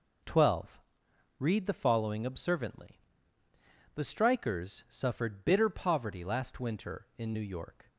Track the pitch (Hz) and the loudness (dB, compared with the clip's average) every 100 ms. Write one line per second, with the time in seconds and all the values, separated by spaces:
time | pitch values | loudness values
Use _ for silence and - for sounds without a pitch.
0 | _ _ - 160 139 85 - - _ _ | _ _ 0 4 6 4 -6 -18 _ _
1 | _ _ _ _ 135 208 185 - 131 113 | _ _ _ _ 0 2 0 0 2 4
2 | 107 107 120 131 - 170 117 - 92 - | 2 -2 -4 -4 -2 0 -2 -8 -20 -20
3 | _ _ _ _ _ _ _ _ _ - | _ _ _ _ _ _ _ _ _ -6
4 | 143 - 185 254 - 92 92 - - - | -6 2 2 4 0 -2 -4 -10 -12 -4
5 | 131 - 117 98 151 196 220 - 185 156 | -2 0 -4 -2 2 4 4 2 0 0
6 | 117 90 87 117 127 - 120 107 - 85 | -2 -6 -2 -2 -4 -4 -4 -4 -6 -10
7 | - - 113 110 104 87 85 _ - | -12 -8 -4 -4 -4 -6 -8 _ -20